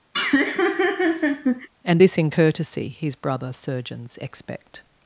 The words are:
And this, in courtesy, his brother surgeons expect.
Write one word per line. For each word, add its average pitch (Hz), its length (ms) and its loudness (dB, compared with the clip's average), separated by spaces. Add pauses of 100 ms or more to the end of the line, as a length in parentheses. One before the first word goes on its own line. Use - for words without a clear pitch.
(1800)
And 170 160 4
this, 180 200 8
in 156 120 2
courtesy, 156 640 0
his 135 280 -6
brother 131 360 -4
surgeons 120 720 -10
expect. - 600 -12 (220)